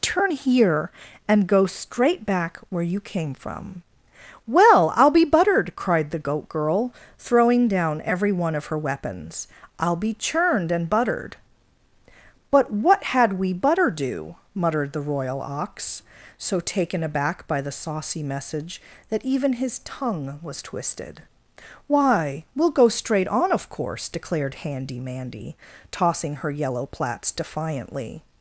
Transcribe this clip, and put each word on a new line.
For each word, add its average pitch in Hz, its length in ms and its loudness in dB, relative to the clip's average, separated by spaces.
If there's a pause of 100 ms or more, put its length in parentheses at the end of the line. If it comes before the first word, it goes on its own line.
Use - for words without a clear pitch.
"Turn 381 320 0
here 220 600 2 (360)
and 208 200 4
go 190 200 6
straight - 580 -2
back 175 320 -2 (120)
where 175 160 -2
you 180 160 -2
came 160 320 -6
from." 175 500 -12 (640)
"Well, 269 480 6
I'll 277 160 6
be 330 140 6
buttered!" 311 500 4
cried 160 360 0
the 160 120 -6
Goat 147 240 -4
Girl, 165 460 -2 (240)
throwing 240 500 4
down 165 360 0
every 180 280 0
one 170 240 0
of 147 120 -4
her 156 100 -4
weapons. 139 720 -6 (280)
"I'll 170 200 0
be 214 160 -2
churned 269 580 0
and 170 180 0
buttered." 214 460 0 (1120)
"But 277 220 4
what 285 400 4
had 240 220 4
we 185 200 0
butter 285 380 2
do?" 120 460 -6 (180)
muttered 156 380 0
the 151 80 -4
Royal 139 400 -4
Ox, - 600 -8 (360)
so - 240 -2
taken 175 420 -2
aback 151 460 -4
by 143 120 0
the 139 120 -8
saucy 156 500 -8
message 147 580 -8 (280)
that - 160 -4
even 262 300 0
his 240 240 -4
tongue 147 640 -6
was 156 220 -10
twisted. - 600 -10 (640)
"Why, 190 580 2 (100)
we'll 330 140 2
go 254 180 6
straight 196 400 0
on, 320 240 0
of - 200 -2
course," - 380 -6
declared 147 520 -6
Handy 135 380 -8
Mandy, 127 580 -10 (340)
tossing 165 460 0
her 147 140 -4
yellow 139 340 -4
plaits - 460 -6
defiantly. 156 880 -8 (200)